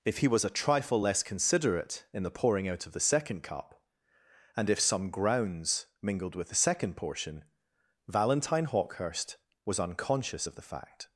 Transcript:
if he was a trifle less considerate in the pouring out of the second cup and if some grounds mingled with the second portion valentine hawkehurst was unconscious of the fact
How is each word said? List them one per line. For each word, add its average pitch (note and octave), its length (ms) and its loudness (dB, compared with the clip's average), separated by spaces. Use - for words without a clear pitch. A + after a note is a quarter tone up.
if G#2+ 140 0
he C#3 100 2
was A2+ 160 6
a - 120 -2
trifle B2+ 460 2
less G2+ 260 2
considerate G#2+ 880 0
in G2 100 -4
the F2 140 -4
pouring G2 320 2
out F2+ 180 -6
of D#2+ 60 -16
the - 80 -6
second C#3+ 420 0
cup - 400 -10
and G#2+ 160 2
if G2+ 80 4
some F#2+ 320 0
grounds F#2+ 760 0
mingled F#2 360 -2
with F2 140 -6
the - 40 -10
second C3+ 400 2
portion D#2 500 -8
valentine C#3+ 600 2
hawkehurst F#2 720 -2
was G2 160 -2
unconscious F2+ 680 -2
of E2 100 -8
the - 140 -16
fact - 360 -12